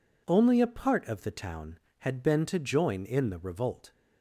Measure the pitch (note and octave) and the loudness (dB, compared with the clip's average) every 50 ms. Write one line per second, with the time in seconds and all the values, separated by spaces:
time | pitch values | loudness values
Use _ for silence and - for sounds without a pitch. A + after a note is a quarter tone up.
0 | _ _ _ _ _ - E3+ G3+ A#3 B3 B3 A#3+ A#3+ A#3+ A#3+ - - C#4 C4 G3+ | _ _ _ _ _ 2 4 6 6 6 6 4 4 2 0 -4 0 0 0 0
1 | - - A2+ G2 - - - - - F2+ E2 D#2+ D#2 D#2 E2 - _ _ _ _ | -2 -4 -8 -6 -6 -10 -8 -8 -10 -8 -8 -8 -10 -12 -14 -16 _ _ _ _
2 | - C3 C3 B2+ B2+ D#3 D3+ D3+ D#3+ - - F3+ C#3+ A#2+ B2+ D3 F3 D3+ G2+ F#2 | -6 -6 -6 0 0 2 2 2 0 -2 -4 -4 -4 0 0 0 0 0 -2 -4
3 | G2 G#2 A#2+ C#3 C3+ G#2+ F#2 E2+ F2+ F#2 F2 F2+ B2 A#2+ F#2 - - - _ _ | -6 -2 -2 0 0 0 -4 -6 -8 -10 -4 -2 -4 -4 -4 -6 -16 -20 _ _
4 | _ _ _ _ | _ _ _ _